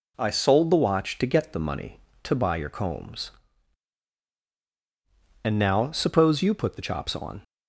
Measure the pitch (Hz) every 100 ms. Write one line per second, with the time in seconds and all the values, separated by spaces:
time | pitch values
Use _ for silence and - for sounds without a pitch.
0 | _ - 110 - - 143 165 170 113 95
1 | - - 127 156 - 85 78 65 - -
2 | _ _ - 131 95 82 73 - 95 62
3 | 50 - - _ _ _ _ _ _ _
4 | _ _ _ _ _ _ _ _ _ _
5 | _ _ _ _ 110 107 98 98 135 160
6 | 170 165 160 147 190 214 - - - 85
7 | - - - 101 - _